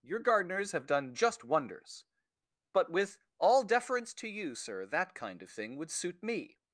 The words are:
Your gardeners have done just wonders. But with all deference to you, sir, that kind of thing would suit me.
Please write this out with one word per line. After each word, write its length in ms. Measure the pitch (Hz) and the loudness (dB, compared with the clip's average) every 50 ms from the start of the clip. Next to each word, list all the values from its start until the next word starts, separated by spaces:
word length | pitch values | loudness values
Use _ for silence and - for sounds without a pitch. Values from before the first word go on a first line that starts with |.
Your 180 | _ 123 180 233 | _ -4 -6 0
gardeners 520 | - 247 226 208 185 175 185 196 202 196 | 4 4 4 4 4 0 -2 -4 -4 -2
have 160 | - 151 - | -2 -4 0
done 260 | - 147 143 139 127 123 | 2 0 0 0 -4 0
just 300 | - 233 233 - - 120 | 2 2 2 2 -2 -2
wonders. 600 | 117 151 156 135 104 90 - _ - - - _ _ _ _ _ _ _ _ _ _ _ _ _ _ - | 2 2 2 2 -2 -10 -14 _ -18 -20 -20 _ _ _ _ _ _ _ _ _ _ _ _ _ _ 2
But 180 | 190 170 - | 2 2 4
with 280 | 165 185 202 196 - _ _ _ _ _ | 2 0 0 0 -4 _ _ _ _ _
all 240 | 165 190 247 269 247 | 6 6 6 6 6
deference 500 | 190 226 247 240 - 254 240 233 - - | 4 2 2 2 0 -2 -2 -2 -6 -12
to 120 | - - | -10 -10
you, 280 | 220 202 214 196 147 120 | -10 -8 -6 -6 -6 -8
sir, 320 | - - - 104 95 95 | -8 -10 -8 -6 -8 -6
that 280 | 98 147 160 185 180 _ | -2 0 -2 -2 -2 _
kind 280 | - - 101 92 82 | -10 -10 -10 -10 -12
of 80 | 92 - | -16 -14
thing 260 | - - 107 110 107 | -8 -8 -8 -6 -6
would 140 | 139 - - | -10 -8 -6
suit 320 | - - - 175 180 _ | -6 -4 -4 -6 -6 _
me. 340 | - 220 233 185 - - _ _ _ _ | -6 -4 -4 -4 -6 -10 _ _ _ _